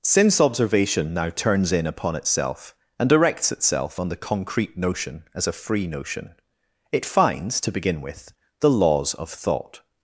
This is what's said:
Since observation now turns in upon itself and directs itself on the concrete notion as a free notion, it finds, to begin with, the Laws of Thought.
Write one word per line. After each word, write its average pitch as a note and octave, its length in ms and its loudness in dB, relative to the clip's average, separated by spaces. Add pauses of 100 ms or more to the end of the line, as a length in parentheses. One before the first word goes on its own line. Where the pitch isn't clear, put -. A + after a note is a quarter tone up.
Since G3+ 380 4
observation G2+ 720 2
now E2+ 160 -2
turns G2 420 2
in E2+ 140 0
upon D#2+ 300 -4
itself - 580 -4 (240)
and B2 100 0
directs D#3 440 2
itself - 500 -2
on F2+ 80 -2
the E2+ 80 -4
concrete G2+ 640 -4
notion F2+ 480 -4 (100)
as F2 100 -4
a - 60 -2
free G#2 360 -4
notion, D#2 480 -10 (540)
it D#3 160 -2
finds, G2+ 540 0
to G#2+ 120 -2
begin F2 280 -2
with, - 320 -12 (300)
the D3+ 80 6
Laws E2 440 4
of E2 160 -10
Thought. - 520 -6 (220)